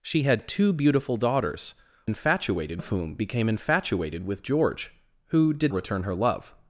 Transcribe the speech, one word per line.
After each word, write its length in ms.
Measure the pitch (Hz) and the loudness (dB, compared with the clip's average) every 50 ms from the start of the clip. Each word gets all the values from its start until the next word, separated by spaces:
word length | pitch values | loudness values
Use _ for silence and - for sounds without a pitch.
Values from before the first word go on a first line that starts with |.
She 220 | _ - - 160 135 | _ 0 0 0 4
had 240 | 139 127 113 - | 4 2 2 0
two 260 | - - - 202 202 185 | -4 0 2 4 2 4
beautiful 420 | 147 143 147 135 139 - - 123 | 4 4 4 4 4 0 0 -2
daughters, 600 | 107 120 120 131 139 117 78 - - - - - _ _ _ _ _ _ | 0 2 2 2 2 0 0 -4 -6 -10 -12 -12 _ _ _ _ _ _
infatuated 800 | - 107 - - 151 170 185 - - 98 85 78 76 82 | -4 -4 0 0 0 0 0 0 -2 -2 -2 -2 -4 -6
of 120 | 87 - | -8 -4
whom 260 | - 104 92 85 78 78 | -2 -2 -2 -2 -4 -4
became 340 | - 110 - - 120 110 | -6 -6 -4 -2 0 0
infatuated 800 | 113 107 104 - - 156 185 - - 113 90 82 76 78 85 92 | 0 0 -2 0 0 0 0 0 -2 -2 -2 -2 -4 -6 -6 -6
with 160 | 92 98 - | -6 -6 -6
George, 520 | - - 135 156 156 87 - - - - - _ _ _ _ _ _ | -2 -2 2 2 2 2 0 -4 -12 -16 -16 _ _ _ _ _ _
who 260 | _ - 160 160 156 151 | _ 2 4 4 4 2
did 200 | 147 151 147 | 2 0 0
return 300 | 101 92 - - 104 95 | 0 -2 -2 -2 -4 -2
her 120 | 92 101 90 | -2 -2 -2
love. 400 | 90 113 123 95 - - - - - _ | 0 0 0 0 -2 -8 -16 -20 -20 _